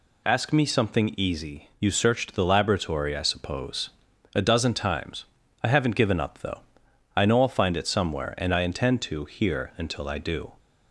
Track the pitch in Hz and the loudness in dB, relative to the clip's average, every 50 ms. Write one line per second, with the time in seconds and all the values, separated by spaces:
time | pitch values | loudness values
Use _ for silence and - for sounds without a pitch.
0 | _ _ _ _ _ 101 120 127 - - 156 151 151 139 - 139 117 104 - 120 | _ _ _ _ _ 0 0 0 0 2 2 2 2 4 2 0 0 2 2 2
1 | 107 110 - - 98 92 85 78 82 76 71 73 - _ _ _ 104 101 87 - | 2 2 0 0 0 0 0 -2 -6 -10 -12 -14 -18 _ _ _ 0 2 2 4
2 | - 117 117 - - - - - 92 87 95 101 101 104 104 92 - - 80 76 | 2 2 2 2 -4 -6 -2 0 2 4 4 4 4 4 0 0 0 -4 -2 -2
3 | 73 73 71 71 69 - - - - - 76 67 65 69 - - - - _ _ | -2 -2 -4 -2 -4 -4 -4 -4 -8 -8 -6 -6 -6 -8 -8 -8 -10 -10 _ _
4 | _ _ _ _ _ _ _ 104 95 113 113 117 120 123 110 - - 101 85 67 | _ _ _ _ _ _ _ 0 2 4 2 4 2 0 0 0 -2 -2 -2 -2
5 | - - - - - _ _ _ _ _ _ _ - 113 127 147 127 123 101 - | -4 -10 -14 -16 -16 _ _ _ _ _ _ _ -2 2 2 2 2 0 2 2
6 | 117 98 95 82 71 65 - - - - - - - _ _ _ _ _ _ _ | 2 2 2 0 -2 -4 -6 -10 -10 -10 -10 -10 -16 _ _ _ _ _ _ _
7 | _ _ _ 95 101 101 113 123 131 123 - - 101 92 87 78 - - - 107 | _ _ _ 2 4 4 4 4 4 2 2 0 2 2 0 -2 -4 -2 0 0
8 | 92 82 73 69 65 - - - - 90 90 87 90 90 87 - 123 123 127 117 | 0 0 -2 -6 -8 -8 -8 -4 -2 0 0 0 0 -2 -2 0 0 0 0 0
9 | - - 78 76 73 - - - 110 95 76 65 62 - - - 82 78 - - | -2 -6 -6 -8 -8 -10 -4 -2 -2 0 0 -2 -6 -10 -8 -10 -8 -8 -6 -8
10 | 73 71 71 73 78 82 85 76 - - - _ _ _ _ _ _ _ | -8 -6 -6 -6 -4 -4 -4 -4 -6 -10 -16 _ _ _ _ _ _ _